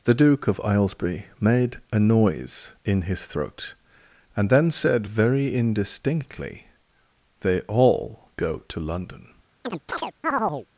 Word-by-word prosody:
The 120 Hz, -, +5 dB
Duke 145 Hz, +1 st, +4 dB
of 100 Hz, -3 st, +1 dB
Aylesbury 100 Hz, -2 st, -1 dB
made 120 Hz, +3 st, +2 dB, 0.2 s
a 110 Hz, -, +3 dB
noise 105 Hz, -, +2 dB
in 95 Hz, -2 st, 0 dB
his 90 Hz, +1 st, -5 dB
throat, -, -, -7 dB, 0.6 s
and 100 Hz, -1 st, 0 dB
then 150 Hz, +8 st, +5 dB
said 120 Hz, -7 st, +2 dB
very 120 Hz, +6 st, +1 dB
indistinctly: 120 Hz, +6 st, -3 dB, 0.7 s
"They 90 Hz, -1 st, 0 dB
all 125 Hz, +4 st, +2 dB
go -, -, -3 dB
to -, -, -9 dB
London." 80 Hz, -6 st, -9 dB
105 Hz, 110 wpm, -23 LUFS, 95-125 Hz, 0.7 s, The